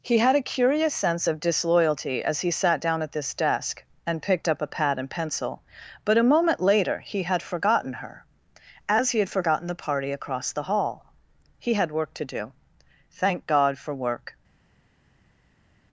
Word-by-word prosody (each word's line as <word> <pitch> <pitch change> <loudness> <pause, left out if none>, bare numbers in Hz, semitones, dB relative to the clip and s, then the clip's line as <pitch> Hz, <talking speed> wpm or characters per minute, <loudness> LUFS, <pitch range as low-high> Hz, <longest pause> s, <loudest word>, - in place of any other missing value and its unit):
He 240 -2 +3
had 255 +4 +5
a 285 -3 +1
curious 290 +5 +2
sense 170 0 0
of 155 -2 -1
disloyalty 165 -5 +2
as 150 - 0
he 175 -1 0
sat 170 -3 +2
down 165 -1 0
at 155 - -5
this 150 -3 -3
desk - - -1 0.2
and 165 -1 -2
picked 185 -3 0
up 155 -1 +1
a 150 - -5
pad 145 -3 +1
and 130 +1 -6
pencil. 165 -3 -4 0.4
But 215 +1 +4
a 235 +4 +6
moment 330 - +3
later 200 +1 +3
he 200 - -4
had 180 0 0
forgotten 200 +6 +1
her, - - -12 0.6
as 255 - +4
he 235 - 0
had 200 -3 +2
forgotten 175 -3 0
the 175 0 -6
party 140 -2 -2
across 135 -2 -4
the 150 +5 -5
hall. 210 +1 -1 0.5
He 235 - -1
had 180 -7 0
work 155 -1 -3
to - - -5
do. - - -7 0.6
Thank 185 -1 -1
God 140 -2 +3
for 145 +1 -7
work. 125 - -5
170 Hz, 175 wpm, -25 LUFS, 150-205 Hz, 0.6 s, a